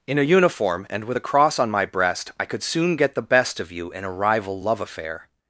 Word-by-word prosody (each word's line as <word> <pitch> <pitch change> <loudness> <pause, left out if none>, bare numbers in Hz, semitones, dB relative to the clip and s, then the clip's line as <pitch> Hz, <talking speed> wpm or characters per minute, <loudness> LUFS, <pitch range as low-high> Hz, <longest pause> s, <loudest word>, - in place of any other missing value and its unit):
In 135 +2 -2
a 145 - +4
uniform 150 - +3
and 100 +2 -6
with 125 +2 -3
a - - 0
cross 145 +2 +3
on 110 - +1
my 100 -1 +2
breast, 90 -2 -1
I - - -2
could - - -8
soon 170 +1 0
get 145 -2 +1
the - - -2
best 125 +1 +2
of 90 - -8
you 85 0 -9
in 95 +1 -11
a 95 - -6
rival 95 0 -1
love 110 +4 -2
affair. - - -10
110 Hz, 250 wpm, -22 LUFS, 95-140 Hz, -, a